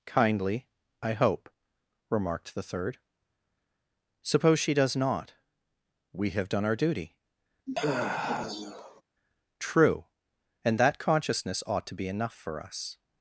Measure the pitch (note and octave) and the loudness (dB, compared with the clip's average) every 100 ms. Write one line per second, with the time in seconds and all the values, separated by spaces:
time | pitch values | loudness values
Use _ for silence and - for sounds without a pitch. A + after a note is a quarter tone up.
0 | - - A2 G#2+ F#2+ A2 _ _ _ _ | 0 2 4 2 0 -4 _ _ _ _
1 | A#2 G#2+ A#2 E2+ - _ _ _ _ _ | -6 2 2 2 -8 _ _ _ _ _
2 | _ A2 F2+ E2 - - - F#2 F#2+ B2+ | _ -2 0 -4 -6 -10 -6 -6 -6 -8
3 | _ _ _ _ _ _ _ _ _ _ | _ _ _ _ _ _ _ _ _ _
4 | _ _ - - E3 D#3 - C#3+ C3+ C3+ | _ _ -2 2 4 4 2 2 2 2
5 | C3+ F#2+ - _ _ _ _ _ _ _ | 0 -2 -6 _ _ _ _ _ _ _
6 | _ F2 G2+ F#2 F#2 G#2 G#2+ A2+ D#3 A#2+ | _ -4 -2 -2 -2 -2 0 0 0 -2
7 | D#2+ _ _ _ _ _ - C4 D3+ C3 | -8 _ _ _ _ _ -10 -4 -2 -2
8 | G3+ - - - A2 G#2 G#2 - - - | -4 -4 -4 -6 -6 -10 -12 -16 -20 -20
9 | _ _ _ _ _ _ - E3 C#3+ - | _ _ _ _ _ _ 0 6 6 4
10 | - _ _ _ _ _ A#2 A2 B2+ - | -8 _ _ _ _ _ 0 4 4 4
11 | - D#3 - - F#2+ F#2+ - G2 - F#2 | 0 0 0 -4 -4 -6 -4 -4 -4 -8
12 | F#2+ G2+ A#2 - - D#2 E2 - - - | -4 -4 -6 -6 -10 -8 -10 -12 -12 -16
13 | _ _ | _ _